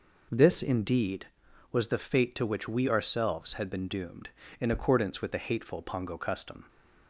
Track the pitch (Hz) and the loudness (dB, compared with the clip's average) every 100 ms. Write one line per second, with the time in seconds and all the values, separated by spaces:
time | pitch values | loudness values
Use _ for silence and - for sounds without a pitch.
0 | _ _ _ 117 160 - - 120 101 127 | _ _ _ 6 6 6 2 0 2 2
1 | 98 95 - _ _ - - 123 107 117 | 2 -4 -10 _ _ -20 -2 -2 0 -4
2 | - 135 127 - 113 101 - 117 127 110 | 0 2 2 0 -2 -2 -2 -2 2 2
3 | - 117 110 82 - - 98 92 92 98 | 2 0 0 -2 -6 -6 -4 -4 -4 -4
4 | 87 - - _ - - 117 113 - 127 | -6 -10 -16 _ -20 -4 -2 0 4 4
5 | 101 - 98 90 - 117 - 82 - 95 | 2 -2 -4 -6 -2 -4 -4 -10 -6 -6
6 | 90 82 - 95 - - - _ _ _ | -6 -6 -4 -4 -4 -12 -20 _ _ _